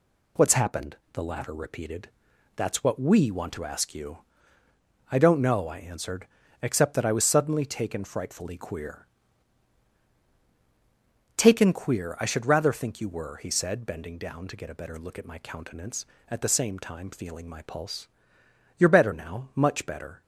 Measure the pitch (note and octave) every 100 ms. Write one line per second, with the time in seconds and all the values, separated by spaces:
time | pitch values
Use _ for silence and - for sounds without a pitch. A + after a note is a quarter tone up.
0 | _ _ _ - D3 C3 G#2+ D2 C#2 -
1 | _ - E2+ D#2+ D#2 D#2 C#2 - D#2 E2+
2 | - _ _ _ _ - F#2+ - C3 A#2
3 | C3+ A3 B2+ F2+ E2+ - D#2 D2 - D2+
4 | C#2+ E2 _ _ _ _ _ _ _ _
5 | _ C3 E3 D#3+ B2+ A2+ D#2+ F2 E2+ E2+
6 | - F#2 - _ _ _ - - D3 -
7 | A2+ A2 - D3+ C#3+ D3+ C#3 - A2+ G#2
8 | G2 - F#2 - F2 F2 - F2+ D2 -
9 | _ _ _ _ _ _ _ _ _ _
10 | _ _ _ _ _ _ _ _ _ _
11 | _ _ _ - A3+ A3+ G3+ - - A2+
12 | E2+ - A2+ C3 A#2 D3+ D3+ - A#2 -
13 | G#2 E2+ D2+ D2 F2+ - F2+ A2 A2+ E2
14 | E2 E2+ F#2 D#2+ F#2 - F2+ - E2 E2
15 | E2+ - - E2+ - E2 D#2 E2 F#2+ -
16 | - _ _ A#2 A#2 - A#2+ F#2+ - E2+
17 | F#2 - F2+ D#2+ E2+ D#2+ - E2 E2 -
18 | - _ _ _ _ _ _ _ E3+ F3
19 | A2+ D#2+ D#2+ G2+ C3 - C#3+ - - D2+
20 | - -